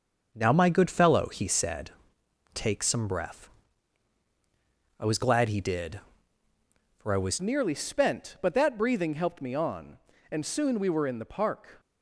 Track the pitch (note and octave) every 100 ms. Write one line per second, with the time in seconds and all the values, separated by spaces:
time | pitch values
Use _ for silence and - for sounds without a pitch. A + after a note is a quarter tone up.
0 | _ _ _ A2 A2 D#3 F3+ E3 F#3 -
1 | E3+ A#2 - - F#2+ - F2+ D2+ - -
2 | _ _ _ _ _ - A2+ G2+ - B2
3 | G#2+ F2+ D#2+ - - _ _ _ _ _
4 | _ _ _ _ _ _ _ _ _ _
5 | G#2+ A2 A#2+ A#2 A#2 G#2 F#2+ F2 E2+ G2+
6 | - _ _ _ _ _ _ _ _ _
7 | G#2+ G2 F#2+ - F#3+ C#4+ A3 C#3 - -
8 | C4 A2+ - - F3+ B3 D4+ A3+ A#3 A#3+
9 | E3 D3+ F3 - C3 C3+ D#3+ F#2 D2 C#2
10 | _ _ _ D#3 D3 - D4 A3+ G3 D#3
11 | C#3 A#2+ A2 - G#3 - - - _ _